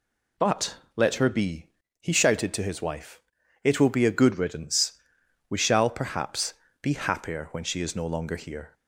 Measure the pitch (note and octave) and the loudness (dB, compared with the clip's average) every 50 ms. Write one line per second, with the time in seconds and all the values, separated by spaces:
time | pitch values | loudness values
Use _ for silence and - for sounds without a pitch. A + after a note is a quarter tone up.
0 | _ _ _ _ _ _ _ _ E3+ G3+ - - - - - - _ _ _ - | _ _ _ _ _ _ _ _ 0 0 0 -2 -6 -8 -8 -16 _ _ _ 2
1 | A2+ - - - C3 B2 G#2+ A2+ G#2 F2+ E2 D#2 - _ _ _ _ _ _ _ | 2 2 2 2 0 2 2 0 -2 -2 -4 -8 -12 _ _ _ _ _ _ _
2 | _ - - - - C3+ A2 - - F#2+ - - F#2+ G2 F2 - F2 E2 D2+ D2 | _ -2 0 4 4 4 4 2 -2 -4 -4 -4 -6 -6 -6 -4 -6 -6 -6 -6
3 | - - - _ _ _ _ _ _ _ _ _ _ - C#3 - D3 B2+ - B2+ | -12 -18 -20 _ _ _ _ _ _ _ _ _ _ 0 4 6 4 4 4 4
4 | A#2+ A2+ G2 - C3 B2+ G#2 F2+ F2+ E2+ - D#2+ D#2+ D2+ - - - - - _ | 2 2 6 6 6 6 6 2 -4 -4 -4 -8 -8 -4 -2 -2 -2 -2 -6 _
5 | _ _ _ _ _ _ _ _ _ _ G#2 G2+ - - A2+ A2 A2+ A#2+ A#2 - | _ _ _ _ _ _ _ _ _ _ -4 -2 2 4 4 4 4 2 0 -4
6 | C3 - - F2 D2 - - - - - - _ _ _ _ _ - C#3 D3 - | -8 -6 -4 -6 -6 -4 -4 -6 -6 -6 -8 _ _ _ _ _ -4 -4 -2 -2
7 | - - F#2 - - - E2 D#2 D#2 - - E2+ E2 - - F2+ F2 E2 - F2 | -2 -2 -2 -2 -4 -8 -6 -6 -8 -8 -10 -8 -8 -6 -4 -4 -4 -4 -4 -4
8 | E2 E2 E2 D#2+ D#2+ D#2+ E2 D#2+ - E2 D2+ D2 D2 - _ _ _ | -4 -2 -4 -4 -4 -4 -6 -8 -8 -10 -12 -12 -12 -14 _ _ _